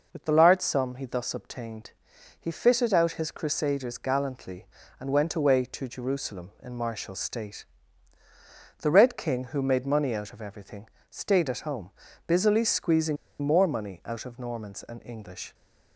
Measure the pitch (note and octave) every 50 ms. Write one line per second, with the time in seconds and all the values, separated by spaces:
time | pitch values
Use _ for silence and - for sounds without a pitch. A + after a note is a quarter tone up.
0 | _ _ _ D3 _ - D3+ D#3 D#3+ F3 F#3+ F3+ - - - C#3 C3 B2+ B2 B2+
1 | C3+ A#2+ - B2 - - - A#2+ _ _ - C3 A#2 A2+ A2+ A2 A2 - _ _
2 | _ _ _ - - - _ _ _ E3 D#3+ - - A#3 B3 - B3+ A3 G#3+ E3+
3 | E3+ E3 - - D#3+ - - - - D3+ - - D#3 C#3+ C#3+ C#3 C3 A#2+ A#2+ -
4 | - C3 C3 C#3 C#3+ C3+ B2+ - - - F#2 F2+ - _ _ - - - - _
5 | C3 C3+ C3+ C#3+ D3+ E3 - E3 C#3+ C#3+ C3+ C3 B2+ - - - C#3 A#2+ - -
6 | B2 B2+ C#3 C#3 - - G#2+ F#2 F2 F#2 _ _ - B2 B2 A#2+ A#2 A#2 A2+ -
7 | - - F#2+ - - - - A#2+ G#2+ G2+ - - - _ _ _ _ _ _ _
8 | _ _ _ _ _ _ _ - - - - - - - _ _ - D3+ D3+ F#3+
9 | A#3 B3+ - - - E3 C3 B2 C3 A#2+ - C#3+ C3+ C3+ C3+ B2+ B2 C3+ C#3+ D3+
10 | D3+ C3 A2+ G#2 G#2 - - A2 A2 G2+ - G#2 G2 - A#2 G2+ G#2 - _ _
11 | _ _ - - - - G3+ F#3 D#3+ C3+ A#2+ - - D3+ C#3+ A2+ E2+ F#2 _ _
12 | - - - _ _ - E3 F#3 F#3+ G#3+ G#3 A3 A#3 - - - - - E3 D#3+
13 | D#3 D#3+ D3 - _ _ _ - C#3+ C#3+ D3+ F3+ G3 E3+ C3+ A2+ G#2+ G2+ F#2 -
14 | _ - A#2 A2+ - B2+ A#2 A#2+ B2 A#2+ A#2+ A2+ A2 G2+ G2 - - - A#2 A#2
15 | - - A#2+ A2 G#2 F#2 F#2 - - - _ _ _ _ _ _ _ _ _